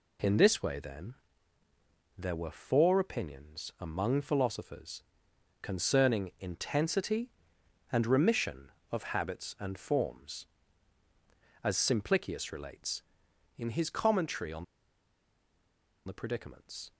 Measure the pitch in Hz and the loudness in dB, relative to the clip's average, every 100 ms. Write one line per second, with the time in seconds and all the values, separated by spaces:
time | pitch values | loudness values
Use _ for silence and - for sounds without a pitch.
0 | _ _ 101 104 208 - 82 71 71 69 | _ _ 2 6 6 6 -2 -4 -6 -8
1 | 92 127 _ _ _ _ _ _ _ _ | -10 -14 _ _ _ _ _ _ _ _
2 | _ - 92 85 82 - - 135 170 190 | _ -6 -4 -2 -4 -8 2 6 6 4
3 | 185 - 82 69 76 78 - _ 85 82 | 0 -4 -6 -8 -14 -14 -14 _ -6 -2
4 | 107 139 135 143 123 - - - 80 - | 0 0 0 0 0 -2 -10 -14 -12 -16
5 | _ _ _ _ _ _ - 92 - 135 | _ _ _ _ _ _ -6 -2 2 6
6 | 131 110 95 _ 90 85 - 147 160 196 | 6 4 -2 _ -8 -8 -2 0 2 0
7 | - 214 247 _ _ _ _ _ _ 120 | 0 -2 -2 _ _ _ _ _ _ 0
8 | 113 131 185 226 - 67 69 _ _ 113 | 4 6 6 4 -2 -6 -18 _ _ -6
9 | - 98 85 90 - - 98 95 - 147 | -2 -2 -2 -6 -10 -8 -6 -6 -2 0
10 | 80 62 - - - _ _ _ _ _ | 0 -6 -14 -14 -14 _ _ _ _ _
11 | _ _ _ _ _ _ 113 98 - 117 | _ _ _ _ _ _ -2 0 2 0
12 | - 190 - 76 - 73 71 - - - | 2 0 0 -6 -6 -8 -10 -10 -10 -10
13 | _ _ _ _ _ - 117 117 156 - | _ _ _ _ _ -6 -4 -2 -2 2
14 | 220 208 160 - 80 80 87 _ _ _ | 4 4 0 -4 -6 -6 -10 _ _ _
15 | _ _ _ _ _ _ _ _ _ _ | _ _ _ _ _ _ _ _ _ _
16 | - - 113 120 - 62 _ - - | -12 -8 -4 -4 -6 -16 _ -14 -14